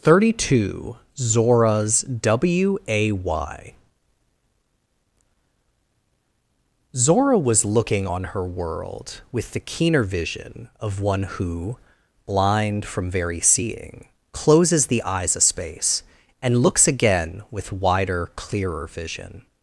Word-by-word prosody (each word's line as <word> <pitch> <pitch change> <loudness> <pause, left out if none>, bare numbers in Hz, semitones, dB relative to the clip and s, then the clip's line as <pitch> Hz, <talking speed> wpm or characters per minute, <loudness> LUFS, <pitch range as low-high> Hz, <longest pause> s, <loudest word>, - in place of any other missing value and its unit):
Thirty 190 +9 +6
two 120 - -1 0.2
ZORA'S 115 -2 +3
W 175 - 0
A 110 -1 0
Y 90 -7 -6 3.2
Zora 230 - +4
was 115 - +4
looking 105 -2 -1
on 90 0 -5
her 95 -2 -7
world 90 -2 -10
with - - -6
the - - -6
keener 165 -7 0
vision 95 +6 -8
of 100 -3 -7
one 100 -1 -2
who, 95 +4 -8 0.5
blind 105 +2 0
from 100 -4 -7
very 85 -3 -4
seeing, - - +2 0.3
closes 160 -1 +4
the 120 -3 -1
eyes 95 -2 -1
a - - -10
space - - +2 0.4
and 120 -1 +1
looks - - +6
again 100 - 0
with 100 -1 -10
wider 95 -2 -1
clearer 90 -5 -6
vision. 80 0 -12
105 Hz, 105 wpm, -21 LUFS, 95-120 Hz, 3.2 s, Thirty